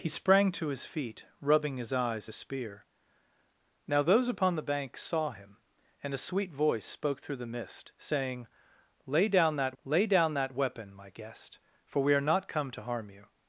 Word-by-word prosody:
He 165 - -2
sprang 195 +4 +5
to 160 -3 -3
his 135 -3 -3
feet, 125 -8 -7
rubbing 150 -1 +2
his 120 0 -4
eyes 120 -4 -1
a - - -9
spear. 110 -7 -4 1.0
Now 145 0 +3
those 200 - +5
upon 185 -7 +1
the 155 - -3
bank 145 -3 -3
saw 155 -3 -1
him, 100 -2 -18 0.4
and 140 -1 -5
a - - 0
sweet 185 +7 +2
voice 145 - 0
spoke 140 -2 -2
through 140 - -6
the 125 - -7
mist, 120 0 -7
saying 130 -4 -2 0.6
"Lay 160 +10 +3
down 165 -7 +4
that 130 -2 -1
lay 165 +10 +2
down 170 -6 +4
that 135 -2 -1
weapon, 120 -6 -3
my 100 0 -17
guest, 110 +3 -12 0.3
for 140 - 0
we 145 +1 +4
are 140 - +4
not 160 +6 +1
come 145 -4 -3
to 105 - -9
harm 120 -2 -5
you." 100 +1 -20
140 Hz, 190 wpm, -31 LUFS, 120-155 Hz, 1.0 s, sprang